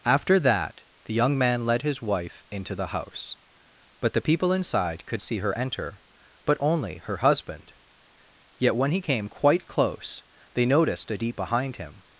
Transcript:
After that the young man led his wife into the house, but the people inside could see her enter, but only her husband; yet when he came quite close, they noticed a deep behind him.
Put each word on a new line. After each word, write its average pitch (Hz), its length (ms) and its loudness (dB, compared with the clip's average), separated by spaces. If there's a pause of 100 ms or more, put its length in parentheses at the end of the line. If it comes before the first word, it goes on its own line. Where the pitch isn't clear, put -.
After 147 340 4
that 110 420 0 (240)
the 110 80 -6
young 127 240 2
man 123 280 0
led 117 180 2
his 147 180 -4
wife 98 500 -2
into 98 240 -6
the 92 120 -4
house, - 500 -6 (640)
but 117 140 0
the 113 80 2
people 165 300 2
inside 98 540 0
could 113 160 -6
see 110 160 -2
her 98 200 -2
enter, 113 420 -4 (460)
but 147 140 2
only 143 460 0
her 98 120 -4
husband; 123 560 0 (840)
yet 117 180 2
when 135 160 2
he 185 100 0
came 120 280 -2
quite 147 380 2
close, - 580 -2 (300)
they 120 120 2
noticed 127 460 0
a 104 60 -2
deep 113 200 -4
behind 120 460 -2
him. 78 260 -12 (160)